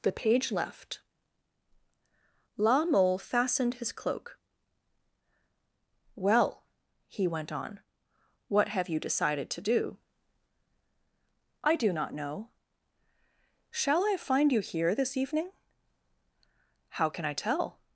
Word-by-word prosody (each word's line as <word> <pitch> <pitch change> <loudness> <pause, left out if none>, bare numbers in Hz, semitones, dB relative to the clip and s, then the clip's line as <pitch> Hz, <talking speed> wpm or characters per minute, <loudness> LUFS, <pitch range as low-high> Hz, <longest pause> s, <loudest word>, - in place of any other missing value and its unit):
The - - +3
page 240 +3 +2
left. - - -5 1.6
La 245 +9 +4
Mole 185 - +4
fastened 245 +3 +1
his 240 -2 -3
cloak. - - -6 1.8
"Well," 215 +2 +3 0.4
he 195 -4 -1
went 160 -2 -5
on, 195 +7 -7 0.7
"what 210 0 +3
have 185 -4 -2
you 160 -1 -1
decided 150 -3 0
to - - -4
do?" 230 +3 0 1.7
"I 305 +2 +5
do 225 -10 +2
not 155 -3 -3
know." 150 +10 -7 1.2
"Shall 305 +5 +2
I 410 -2 +1
find 290 -1 +3
you 235 - +4
here 170 -2 0
this 270 +2 -1
evening?" 310 +7 -1 1.4
"How 160 -3 0
can 155 +1 -6
I 150 - -1
tell?" - - -2
220 Hz, 110 wpm, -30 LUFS, 175-265 Hz, 1.8 s, I